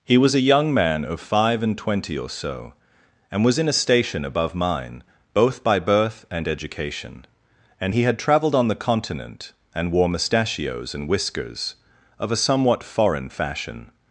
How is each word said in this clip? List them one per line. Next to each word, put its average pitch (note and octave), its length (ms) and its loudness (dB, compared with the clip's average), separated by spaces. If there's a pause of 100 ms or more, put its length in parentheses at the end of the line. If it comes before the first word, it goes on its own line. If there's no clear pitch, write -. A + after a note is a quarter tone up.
He B2 140 6
was C3+ 160 6
a C#3 80 2
young C#3+ 320 4
man D#2+ 320 2
of D#2+ 160 -6
five A2 400 0
and A2 160 0
twenty G2 400 -4
or B1+ 120 -8
so, A#1+ 440 -10 (560)
and G2+ 140 0
was B2+ 140 4
in D#3+ 100 0
a C#3+ 60 0
station A#2 500 0
above C#2 300 -2
mine, C#2 500 -4 (300)
both B2 280 2
by G#2+ 160 4
birth G#2 540 0
and E2 160 -4
education; D2 800 -8 (560)
and F#2+ 120 -2
he A#2+ 120 2
had A#2+ 160 2
travelled D3+ 360 2
on B2 120 4
the G#2 80 0
Continent, D#2 760 -4 (200)
and E2+ 180 -2
wore F2 180 4
mustachios D#2 840 -4
and D2 160 -8
whiskers C#2 680 -6 (440)
of G#2+ 120 -4
a A2+ 60 0
somewhat C3 460 2
foreign D2+ 460 0
fashion. A#1 640 -8 (200)